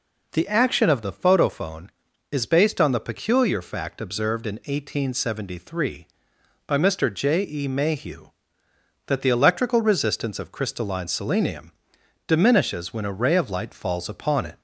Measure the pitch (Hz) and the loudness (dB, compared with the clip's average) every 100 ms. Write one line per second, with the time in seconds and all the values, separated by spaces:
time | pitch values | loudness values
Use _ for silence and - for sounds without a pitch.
0 | _ _ _ - - 214 247 - 202 131 | _ _ _ -4 0 2 2 2 2 2
1 | 104 - 180 185 120 - 82 80 92 _ | 0 0 4 6 4 0 -8 -8 -14 _
2 | _ _ _ 143 - 165 208 - 151 123 | _ _ _ -6 2 4 4 4 2 2
3 | - 107 - 254 233 104 - 98 82 - | -4 -8 0 2 2 0 -4 -6 -6 -8
4 | 101 95 107 113 113 104 - 143 143 143 | -8 -2 -2 -2 -4 -6 -4 -6 -4 -2
5 | 135 123 120 107 98 90 - 165 127 73 | -2 -2 -4 -4 -6 -8 -8 -4 -4 -4
6 | - _ _ _ _ _ - 139 180 - | -18 _ _ _ _ _ -2 2 2 2
7 | 127 98 139 165 208 147 139 135 151 151 | -2 0 0 0 -2 -4 -4 -2 -2 -2
8 | 87 73 76 _ _ _ _ _ _ _ | -8 -12 -16 _ _ _ _ _ _ _
9 | - 135 135 120 143 180 247 233 214 190 | -4 0 2 4 4 4 0 2 2 0
10 | 110 - 113 101 90 - 131 - 104 92 | 0 -2 -6 -6 -12 -6 -6 -4 -4 -4
11 | 85 - 101 196 147 78 80 _ _ _ | -4 -6 -2 0 0 -4 -14 _ _ _
12 | _ _ - 160 214 226 - 90 87 113 | _ _ 0 4 6 4 2 -6 -6 -6
13 | 104 95 123 180 120 92 110 - 95 90 | -4 -2 0 2 0 -4 -4 -6 -4 -4
14 | - 85 - 143 80 - | -6 -6 -2 -2 -2 -10